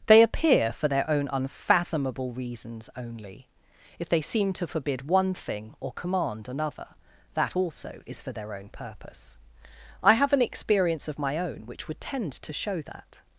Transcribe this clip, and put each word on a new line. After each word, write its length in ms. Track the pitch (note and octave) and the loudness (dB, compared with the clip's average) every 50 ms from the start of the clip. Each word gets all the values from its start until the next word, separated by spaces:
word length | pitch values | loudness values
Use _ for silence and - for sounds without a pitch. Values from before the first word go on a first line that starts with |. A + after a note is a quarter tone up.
| - | 10
They 140 | - G#3+ A3 | 10 10 10
appear 520 | A3+ A3+ - - - E4 C4 D3 A2+ A2+ A2+ | 10 8 4 2 4 6 6 6 4 0 0
for 140 | - - | 0 0
their 220 | C#3+ C3+ C#3 - - | 2 2 2 2 2
own 200 | D3+ D3 C#3+ C3+ | 2 0 2 0
unfathomable 1000 | C3+ C3+ C3 C3+ - - - - G3+ F3 F3 - - D3+ C3+ C3 B2 - C3 B2+ A#2 | 0 -2 -2 -2 -6 -12 0 2 2 2 2 0 -2 -2 -2 -2 -2 -2 -4 -4 -4
reasons 560 | B2 B2+ A#2+ A#2+ A2+ - A#2 A#2 A2 A2 - - | -6 -6 -6 -6 -6 -8 -8 -8 -8 -8 -8 -8
only. 500 | C3 A#2+ A#2 A#2 A2+ G#2 G2 G2 A2 - _ _ _ _ _ _ - - - - - | -8 -8 -8 -8 -10 -10 -12 -12 -14 -18 _ _ _ _ _ _ -20 -20 -20 -10 -10
If 100 | - - | -2 0
they 120 | - E3 | 0 0
seem 320 | D3+ - - A3 G3+ G3 F#3 | 2 2 2 2 2 2 0
to 140 | - F3+ | -2 -4
forbid 420 | - - D#3+ C3+ D3 C3+ B2 B2+ C#3+ | -2 -2 -2 -2 -2 -4 -2 0 2
one 240 | F3+ F#3+ F#3+ F#3+ F#3 | 2 4 4 2 -2
thing 420 | - - - A2 G#2 G#2+ A2 - _ | -4 -4 -6 -6 -6 -6 -12 -12 _
or 140 | C3 C3 - | -10 -8 -8
command 560 | - - F3 F#3+ F#3 E3 B2+ G#2+ A2 G#2 - | -6 -4 -2 -2 0 0 -2 -4 -6 -8 -6
another, 380 | B2+ C#3+ D#3 D3+ - - - - - - _ - - - - _ - | -4 -4 -4 -4 -6 -10 -16 -16 -16 -20 _ -20 -20 -20 -20 _ -2
that 200 | D#3 C#3+ A#2+ - | -2 -2 0 0
also 460 | F3+ F#3 E3 - - - - - - - | 0 0 0 -2 -6 -8 -8 -10 -12 -10
is 140 | - C3 - | -4 -4 -4
for 120 | - C3+ | -4 -4
their 220 | A2+ A2 G#2 G#2+ G#2 | -6 -6 -6 -6 -8
own 160 | G2 G2 G2 | -8 -10 -12
purpose. 680 | - - C3 A2+ - - - - - - - - - - - - - - - - - - - - - - - | -12 -10 -10 -10 -10 -12 -14 -12 -10 -10 -10 -10 -12 -18 -20 -20 -20 -20 -20 -20 -20 -20 -20 -20 -16 4 6
I 120 | F#3+ A3 | 6 6
have 180 | A3+ C#4 C4+ C#4+ | 6 4 2 4
an 80 | C4+ | 2
experience 680 | B3 - - - - - G#3 G3 F#3 E3+ E3 D#3 - | 2 0 -2 -8 0 2 2 4 4 2 0 0 -2
of 120 | - D3 - | -4 -2 -2
my 200 | D3 C3+ C#3+ E3 | -2 -2 -2 -2
own 280 | F3+ D#3 G#2+ G#2+ A2 | -4 -4 -6 -8 -10
which 200 | A2 B2 - - | -12 -12 -10 -8
would 140 | - D3+ - | -8 -8 -8
tend 320 | - - - C4+ G#3+ D3+ | -6 -6 -4 -4 -2 -4
to 200 | - - - - | -4 -6 -8 -8
show 280 | - - - G#3+ G3 E3+ | -6 -4 -4 -2 -4 -4
that." 380 | - - - - - _ - - _ _ _ | -6 -8 -12 -14 -14 _ -20 -20 _ _ _